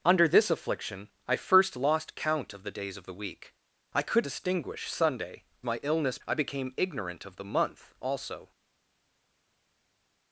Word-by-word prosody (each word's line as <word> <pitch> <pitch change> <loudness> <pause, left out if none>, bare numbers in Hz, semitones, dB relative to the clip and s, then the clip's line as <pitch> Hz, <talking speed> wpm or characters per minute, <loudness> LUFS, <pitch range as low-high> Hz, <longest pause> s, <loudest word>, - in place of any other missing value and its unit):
Under 175 -1 +7
this - - +7
affliction 95 +2 -3 0.2
I 130 - +4
first 190 +5 +6
lost 155 +5 +1
count 155 -8 -1
of 100 - -15
the - - -5
days 100 0 -6
of 95 - -13
the 95 - -9
week; 100 0 -9 0.4
I - - +4
could 235 0 +2
distinguish 180 - -3
Sunday, - - 0 0.2
my 115 -1 -1
illness 150 -3 +1
I - - +1
became 135 -3 -2
ignorant 105 - -2
of 95 -1 -13
the 100 - -9
month 100 - -1
also. - - -4
130 Hz, 150 wpm, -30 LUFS, 100-160 Hz, 0.4 s, Under